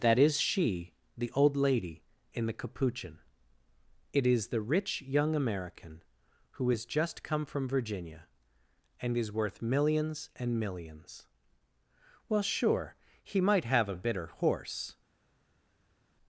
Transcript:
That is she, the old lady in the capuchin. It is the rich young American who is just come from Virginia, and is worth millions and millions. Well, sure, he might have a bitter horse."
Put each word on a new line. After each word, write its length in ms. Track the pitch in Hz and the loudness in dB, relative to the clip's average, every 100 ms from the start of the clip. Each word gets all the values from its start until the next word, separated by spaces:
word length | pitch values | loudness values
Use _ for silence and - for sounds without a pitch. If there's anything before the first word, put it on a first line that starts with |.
That 160 | 117 113 | 4 6
is 240 | 151 147 | 6 4
she, 520 | - - 143 87 87 _ _ | -2 2 0 0 -6 _ _
the 140 | - 120 | -6 -2
old 200 | - 143 | 4 4
lady 480 | 139 139 127 90 80 _ _ _ | 4 2 2 -2 -10 _ _ _
in 140 | - 113 | -4 -2
the 60 | |
capuchin. 680 | 110 120 - 131 117 85 78 - _ _ _ _ _ - - _ | -2 -8 0 0 0 -12 -14 -20 _ _ _ _ _ -20 -20 _
It 120 | 143 | 0
is 220 | 127 123 107 | 4 2 2
the 120 | 117 | -4
rich 440 | 107 170 196 - | 0 -2 0 -8
young 320 | 131 139 151 | -2 0 2
American 680 | 156 127 101 90 - 85 80 _ _ _ _ _ | 0 0 -2 -4 -10 -14 -16 _ _ _ _ _
who 180 | - 123 | -2 0
is 160 | 117 | 0
just 360 | - 151 165 - | -2 -2 -2 -6
come 240 | - 151 | -4 -4
from 220 | 151 143 131 | -2 -4 -2
Virginia, 600 | 135 110 98 85 80 - _ _ _ _ _ _ _ | -2 -2 -6 -6 -14 -20 _ _ _ _ _ _ _
and 160 | 123 120 | -2 -2
is 140 | 107 | -2
worth 300 | 104 107 - | 0 -2 -2
millions 680 | 117 135 147 156 156 156 - - | -2 2 2 2 -2 -6 -12 -6
and 200 | 123 117 | -2 0
millions. 680 | 107 92 80 78 - - - _ _ _ _ _ _ _ - - _ | -2 -4 -10 -14 -18 -20 -20 _ _ _ _ _ _ _ -20 -20 _
Well, 120 | 214 | -2
sure, 540 | 196 - 226 104 78 - _ _ | 0 0 2 2 0 -14 _ _
he 200 | - 196 | -2 0
might 240 | 185 202 | 4 2
have 240 | 120 127 101 | 4 2 2
a 60 | |
bitter 320 | 90 117 98 82 | -2 -2 -2 -6
horse." 680 | - 165 85 - - - - _ _ _ _ _ _ _ _ _ _ _ _ | -2 0 0 -6 -12 -12 -16 _ _ _ _ _ _ _ _ _ _ _ _